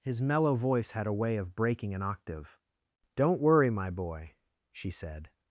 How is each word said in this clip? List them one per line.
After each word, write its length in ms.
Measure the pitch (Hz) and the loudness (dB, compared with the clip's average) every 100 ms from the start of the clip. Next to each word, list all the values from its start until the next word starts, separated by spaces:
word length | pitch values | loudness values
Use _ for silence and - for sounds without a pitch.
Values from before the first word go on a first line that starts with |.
His 200 | 135 120 | -4 -2
mellow 340 | 135 151 156 | 0 2 4
voice 360 | 127 131 123 110 | 2 2 0 0
had 160 | 110 107 | -4 -2
a 60 | |
way 240 | 104 113 110 | 0 0 0
of 180 | 90 | -4
breaking 380 | 90 113 117 101 | -2 0 0 -4
an 80 | 95 | -4
octave. 580 | 98 98 - 80 73 - _ _ _ _ _ | -4 -4 -8 -10 -10 -20 _ _ _ _ _
"Don't 260 | - 147 180 | 0 0 4
worry, 280 | 147 160 131 | 6 6 6
my 200 | 104 95 | 2 -2
boy," 460 | 92 87 80 78 _ _ _ _ | -4 -6 -8 -12 _ _ _ _
she 200 | - 98 | -10 -8
said. 400 | - 82 78 76 _ _ | -8 -10 -12 -16 _ _